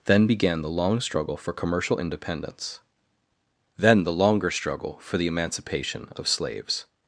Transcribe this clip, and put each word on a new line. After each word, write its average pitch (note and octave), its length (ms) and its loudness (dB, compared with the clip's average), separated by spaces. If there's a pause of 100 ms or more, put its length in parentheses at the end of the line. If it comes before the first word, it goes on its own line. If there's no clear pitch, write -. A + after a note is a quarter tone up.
Then G2+ 220 6
began F#2+ 360 2
the D#2 60 -6
long F2+ 320 0
struggle D2+ 360 -4
for - 160 -8
commercial F2 460 0
independence; - 840 -8 (960)
then G#2 280 6
the E2+ 80 0
longer F#2 380 4
struggle - 500 -6
for - 160 -6
the F2 100 0
emancipation E2 880 -4
of - 100 -8
slaves. - 600 -4 (200)